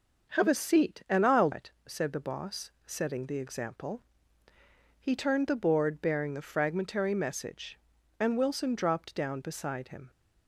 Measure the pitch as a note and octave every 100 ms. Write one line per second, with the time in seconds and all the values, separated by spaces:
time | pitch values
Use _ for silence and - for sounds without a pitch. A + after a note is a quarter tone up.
0 | _ _ _ - D#4 C#4 - E4 - -
1 | - F#3+ A3 C4 E3 - - _ - -
2 | D#3 D3 C#3+ C#3 F3+ - - _ - -
3 | D#3 C3 C3 C#3+ C3 - A#2 - C#3+ A3+
4 | _ _ _ _ _ _ _ _ _ _
5 | - B3+ C#4+ C4+ C#4 C4 E3+ D#3 D3+ D3+
6 | E3 D3+ D3 C#3 - D#3+ D3+ F3 F#3+ G#3+
7 | F#3+ G3+ C3+ - - - - - _ _
8 | _ _ A3+ A#3 C4+ C4+ C4+ A#3 E3+ E3
9 | - - C#3+ C3+ D3 - D3+ C3 C3 -
10 | C3 _ _ _